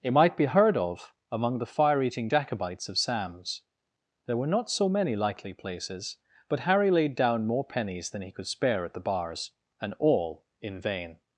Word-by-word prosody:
It 125 - -1
might 155 +6 +7
be 150 - +4
heard 200 +8 +6
of 90 0 -4 0.2
among 120 +2 -1
the 120 - -3
fire 150 +3 +3
eating 125 -3 -2
Jacobites 110 -12 -1
of 95 - -7
Sam's. 90 -6 -1 0.7
There 120 -1 -1
were 130 +4 -1
not 220 +7 0
so 200 -2 +3
many 190 - +1
likely 100 -2 -3
places, 95 +1 -8 0.3
but 150 - -1
Harry 195 +2 +4
laid 160 -6 +3
down 115 -4 +2
more 120 +5 +1
pennies 95 -10 -5
than 105 - -8
he 95 0 -11
could - - -12
spare - - 0
at - - -11
the - - -9
bars, 90 -4 -4 0.3
and 105 -1 -5
all 85 - +2 0.2
in 95 -4 -9
vain. 85 -5 -4
115 Hz, 190 wpm, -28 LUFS, 95-150 Hz, 0.7 s, might